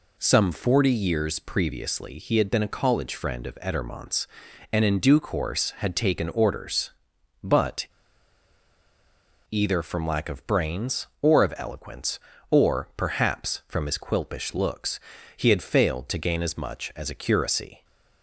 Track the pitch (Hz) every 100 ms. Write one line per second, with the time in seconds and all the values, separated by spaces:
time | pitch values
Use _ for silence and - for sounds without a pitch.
0 | _ _ - 120 95 82 123 135 139 120
1 | 95 80 78 - - - 80 67 55 -
2 | - 76 - 110 101 113 104 - 135 107
3 | 64 - 76 62 64 - 95 80 58 -
4 | - - - - - - - 110 110 98
5 | 127 151 - 76 58 - - - 101 -
6 | 98 87 82 117 107 - - - - _
7 | _ _ _ _ 98 139 67 - - _
8 | _ _ _ _ _ _ _ _ _ _
9 | _ _ _ _ _ 107 101 90 - 85
10 | 80 76 78 71 - 101 78 87 120 -
11 | - _ 151 151 95 - 60 64 - 64
12 | - - - - _ 151 95 67 - -
13 | 82 - 110 - - - _ 87 73 -
14 | - 101 76 - - 90 95 - - -
15 | - - - - 120 98 - 143 98 64
16 | - 85 87 82 85 - 65 - - -
17 | 76 71 - 101 64 - - - _ _
18 | _ _